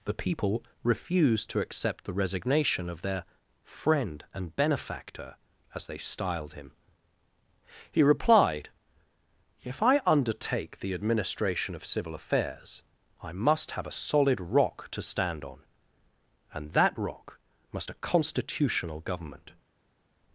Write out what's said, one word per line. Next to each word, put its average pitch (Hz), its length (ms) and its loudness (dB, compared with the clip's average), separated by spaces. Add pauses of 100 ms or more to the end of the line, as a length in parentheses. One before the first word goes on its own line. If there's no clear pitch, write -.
The 101 80 -2
people 98 500 0 (200)
refused 120 680 2
to - 80 0
accept - 460 -2
the 95 80 -6
resignation 95 760 0
of 85 140 -8
their 95 200 -2 (400)
"friend 120 600 -2 (100)
and 92 220 -6
benefactor," 90 800 -2 (400)
as 90 100 -4
they 78 140 -8
styled 85 540 -4
him. 69 180 -14 (1200)
He 165 100 4
replied: 139 680 6 (960)
"If 123 200 -4
I 262 240 4
undertake 120 720 0
the 98 160 -2
administration 98 800 0
of 80 100 -10
civil 82 300 -2
affairs, 78 680 -4 (400)
I 82 100 -8
must 120 400 0
have - 140 -6
a 80 120 -8
solid 139 440 2
rock 98 480 0
to - 140 -6
stand 82 420 -2
on; 67 160 -14 (920)
and 76 220 -8
that 170 240 2
rock - 420 -6 (320)
must - 200 -4
a - 60 -12
constitutional - 1080 0
government." 80 520 -6 (800)